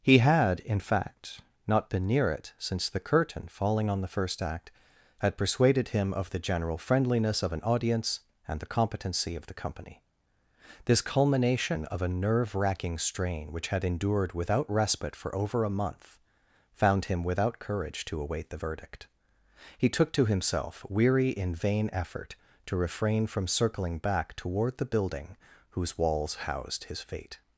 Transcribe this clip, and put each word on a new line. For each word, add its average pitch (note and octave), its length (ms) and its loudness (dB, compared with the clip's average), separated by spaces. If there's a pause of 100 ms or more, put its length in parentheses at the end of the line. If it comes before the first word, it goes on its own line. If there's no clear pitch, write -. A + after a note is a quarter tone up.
He C3 140 10
had, A#2+ 440 6
in G2+ 180 0
fact, - 600 -4 (260)
not G#2+ 240 2
been F#2 160 0
near A#2 240 2
it - 260 -8
since - 320 -4
the F#2+ 100 -4
curtain, - 480 0
falling G#2+ 400 0
on G2 140 0
the F#2 60 -4
first - 340 -2
act, E2 300 -6 (480)
had G2+ 180 0
persuaded B2+ 520 4
him G2 220 0
of F#2+ 200 -4
the F#2 80 -6
general E2 400 -2
friendliness B2 640 2
of G2+ 100 -2
an D#2 80 -4
audience A#2 600 0 (260)
and D#2 120 -4
the - 120 -10
competency F#2+ 640 -2
of D#2 100 -10
the - 80 -16
company. - 480 -10 (840)
This A#2 180 4
culmination B2+ 840 2
of - 160 -4
a F2+ 60 0
nerve G#2 480 0
racking F#2+ 420 0
strain D#2+ 540 -2
which E2 160 -6
had F#2 160 0
endured F#2+ 500 0
without G2+ 360 0
respite G#2 460 0
for - 200 -8
over G#2 280 0
a G#2+ 60 0
month G2 480 -6 (560)
found G2 320 4
him F2 180 0
without F#2+ 360 0
courage G2 460 -6
to - 140 -6
await D#2 300 -6
the E2+ 80 -8
verdict. - 520 -8 (680)
He B2+ 120 2
took - 240 2
to C3 120 4
himself F#2 640 -2
weary C3 420 2
in F#2 220 -2
vain G#2 380 0
effort - 460 -8 (300)
to F#2+ 100 -2
refrain G#2+ 500 0
from F#2 220 -4
circling F#2 480 0
back F2+ 400 -2
toward G#2 400 -2
the C#3 80 -2
building F2+ 500 -2 (360)
whose - 260 -2
walls D#2 380 0 (120)
housed C#2 380 -6
his - 160 -10
fate. - 380 -12 (180)